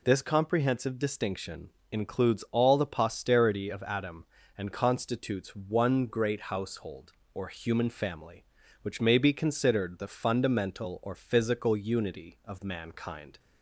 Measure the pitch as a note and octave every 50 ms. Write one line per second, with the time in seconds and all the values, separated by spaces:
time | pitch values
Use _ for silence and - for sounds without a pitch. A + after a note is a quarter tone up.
0 | _ B2+ B2+ C3+ - - D#3 D#3 D#3+ - - E3 C#3 C#3 B2 - - C3+ C3 B2
1 | C#3 C#3 - - A#2+ G2+ F#2 - - - E2 E2 E2 E2+ _ _ _ _ - G#2+
2 | G#2+ - - - B2 A#2+ A2+ G2 - _ - A#2+ B2 C3 C#3 C#3+ - - - -
3 | A#2 A2+ - - - - B2 A#2+ A#2 A2+ G2+ G2 G2 G2 F#2 G2 G2+ - G#2 G2
4 | F#2 F2+ E2 E2 E2 _ _ _ - _ _ - G2+ G2+ - - B2 B2 C3 B2+
5 | - - A#2+ - - - G#2 F#2 - - - G#2 G2 F#2+ G#2+ A#2 A#2+ B2 C3 C3
6 | C3 A2+ - A2+ A2 G#2 G#2+ G#2 - - G#2 F#2+ G2 - - - - E2+ C#2+ C2+
7 | - - _ _ _ _ _ F#2+ F#2+ E2+ - - - A2+ A#2 A#2 A#2+ A#2+ - -
8 | A2 F#2+ E2+ D#2 D#2 E2 E2+ - _ _ _ _ _ _ _ _ _ G#2 - -
9 | A2+ A2+ A#2+ B2 B2+ D3 C#3+ - D#3+ D#3 C#3+ - - C3 A2+ G#2 F#2 F2 F2+ -
10 | G2 - - - - A#2+ A2+ B2 C3 C3 B2+ G#2+ G2+ G2 F#2 - A2+ F#2 F2+ -
11 | - G2+ F2+ - - _ - A#2 A2+ A2+ B2 - - A#2+ A2 G#2 G2+ A2 A#2+ A#2
12 | G#2+ F#2+ F2+ F#2 E2 E2+ - _ _ A2+ G2 F2 F#2+ G2 F2+ E2+ D#2+ G#2 G2 -
13 | - F#2+ D#2+ D#2 D2+ C#2 - - _ _ _ _